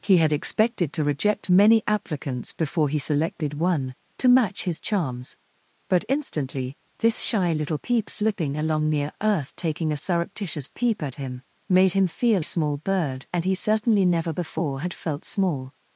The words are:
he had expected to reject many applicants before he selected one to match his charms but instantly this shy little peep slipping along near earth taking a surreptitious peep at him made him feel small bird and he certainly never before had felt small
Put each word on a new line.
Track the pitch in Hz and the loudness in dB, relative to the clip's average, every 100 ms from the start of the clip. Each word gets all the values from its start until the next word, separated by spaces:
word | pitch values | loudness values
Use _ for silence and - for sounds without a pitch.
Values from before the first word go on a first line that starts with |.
he | - 180 | 4 4
had | 156 | 4
expected | 151 - - 226 - 156 | 2 0 0 0 0 -4
to | - | 0
reject | 147 143 208 208 - | -2 0 0 -2 2
many | 180 208 226 | 4 6 4
applicants | - 214 - 151 143 123 - | 2 -2 -2 -6 -4 -4 -6
before | - 156 - 147 | -4 -2 0 0
he | 147 | 0
selected | - 143 160 - 147 143 | 0 0 0 -2 -6 -2
one | 175 160 131 - _ - | 0 0 -2 -8 _ -2
to | 254 | 4
match | 247 226 - | 4 4 -2
his | 185 165 | -4 -4
charms | - 208 143 123 123 - _ _ _ _ _ | -2 0 0 -4 -8 -12 _ _ _ _ _
but | 180 - | 0 2
instantly | 294 - 156 135 139 127 - _ _ | -2 -2 -4 -4 -4 -6 -8 _ _
this | 226 226 | 0 0
shy | - 208 175 | 0 0 0
little | 156 151 151 | 0 0 -4
peep | - 240 - | 0 0 0
slipping | - 214 - 147 147 | -2 -2 0 -2 -2
along | 156 156 151 | 0 0 2
near | 147 143 _ | 0 -2 _
earth | 214 185 131 | 0 0 -2
taking | - 165 151 160 | -4 -4 -2 -2
a | 151 | -2
surreptitious | - 175 170 - 190 151 - | 0 -2 -2 -6 -6 -4 -8
peep | - 240 214 | -2 -2 0
at | 143 | -4
him | 139 131 127 _ _ _ | -4 -6 -6 _ _ _
made | 185 185 | 4 4
him | 196 190 | 2 0
feel | - 240 202 | 0 0 2
small | 151 175 151 147 | 0 0 -2 -2
bird | - 196 147 131 - | -2 -2 -2 -4 -6
and | 170 | -2
he | 175 | 0
certainly | 185 - 214 240 208 | 0 0 0 2 2
never | 180 170 165 | 2 2 0
before | 156 165 - 160 135 | -4 -4 -4 -4 -2
had | 170 | -6
felt | - 170 143 | -4 -4 -4
small | - - 190 139 131 _ _ | -4 0 0 -2 -6 _ _